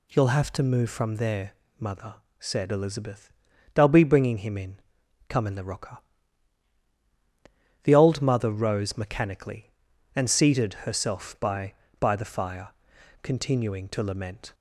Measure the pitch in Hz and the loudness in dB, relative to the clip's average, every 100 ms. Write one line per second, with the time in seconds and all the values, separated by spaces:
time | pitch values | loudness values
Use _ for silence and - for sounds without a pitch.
0 | _ - 131 143 139 - 135 123 117 - | _ 2 4 2 0 -2 0 0 0 -2
1 | 113 107 113 104 95 _ _ _ 107 95 | -6 -2 -4 -4 -8 _ _ _ -8 -8
2 | 107 - _ _ - 113 95 101 98 104 | -14 -20 _ _ -6 -6 -4 -4 -4 -8
3 | 107 101 _ _ _ _ _ - 143 165 | -12 -16 _ _ _ _ _ 4 8 8
4 | 151 143 127 110 107 101 92 98 _ _ | 6 4 4 -2 -6 -6 -8 -14 _ _
5 | _ _ _ 135 104 98 95 90 - - | _ _ _ -4 -2 -6 -10 -12 -14 -20
6 | _ _ _ _ _ _ _ _ _ _ | _ _ _ _ _ _ _ _ _ _
7 | _ _ _ _ - _ _ _ - 143 | _ _ _ _ -20 _ _ _ 4 8
8 | 165 156 135 123 117 104 110 104 101 - | 8 6 2 2 0 0 0 0 -2 -6
9 | 107 - 107 95 - 104 _ _ _ _ | -8 -6 -6 -6 -12 -14 _ _ _ _
10 | _ - 123 - 147 131 107 - - 104 | _ -4 -2 2 4 2 -2 -6 -8 -6
11 | 117 95 - - 107 98 98 _ _ _ | -6 -6 -10 -6 -4 -4 -8 _ _ _
12 | 117 104 104 - 92 92 92 _ _ _ | 0 0 -4 -6 -8 -8 -16 _ _ _
13 | - _ - 131 - 127 110 95 95 - | -20 _ -6 -6 -2 -2 -2 -6 -8 -6
14 | 101 95 92 98 - _ | -4 -4 -8 -12 -20 _